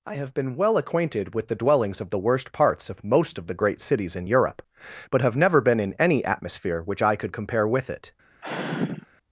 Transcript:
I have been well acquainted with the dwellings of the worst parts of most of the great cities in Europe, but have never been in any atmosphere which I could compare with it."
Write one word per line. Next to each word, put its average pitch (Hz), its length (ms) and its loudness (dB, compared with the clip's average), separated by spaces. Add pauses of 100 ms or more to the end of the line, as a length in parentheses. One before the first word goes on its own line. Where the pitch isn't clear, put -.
I - 120 -10
have 139 180 -8
been 131 220 -4
well 208 220 2
acquainted 151 580 -2
with 113 120 -4
the 113 80 -2
dwellings 120 460 2
of 92 80 -8
the 107 80 -2
worst 120 340 0
parts - 380 2
of - 160 -12
most 139 340 2
of 85 100 -10
the 92 60 -6
great 101 280 0
cities 101 340 -2
in 90 140 -6
Europe, 110 340 2 (520)
but 131 100 4
have 120 140 2
never 165 240 6
been 120 180 4
in 98 220 -2
any 156 240 2
atmosphere 85 580 -4
which 95 180 -6
I 107 140 4
could 98 180 -6
compare 107 360 -2
with 127 200 0
it." - 240 -12 (1200)